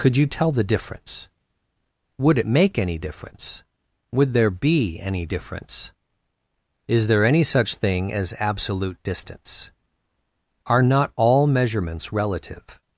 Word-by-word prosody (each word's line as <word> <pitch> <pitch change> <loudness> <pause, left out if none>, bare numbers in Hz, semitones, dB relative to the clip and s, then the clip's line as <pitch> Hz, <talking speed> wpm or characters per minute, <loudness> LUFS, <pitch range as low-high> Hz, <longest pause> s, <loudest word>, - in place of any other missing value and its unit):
Could 130 -1 +4
you 145 - +5
tell 160 +3 0
the 120 -7 +1
difference? 100 - -5 0.9
Would 140 0 +4
it 115 - 0
make 175 - +3
any 85 -3 -2
difference? - - -10 0.5
Would 135 0 +2
there 115 -3 +4
be 105 - 0
any 95 -1 -5
difference? - - -6 1.0
Is 115 -2 +2
there 110 -2 +4
any 155 +8 +5
such 130 -4 +4
thing 95 -2 -2
as 100 -4 -2
absolute 100 -3 -2
distance? - - -5 1.0
Are 120 +2 +4
not 135 +3 +3
all 130 +5 +5
measurements 110 - -1
relative 105 -4 -5
115 Hz, 130 wpm, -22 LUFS, 95-135 Hz, 1.0 s, you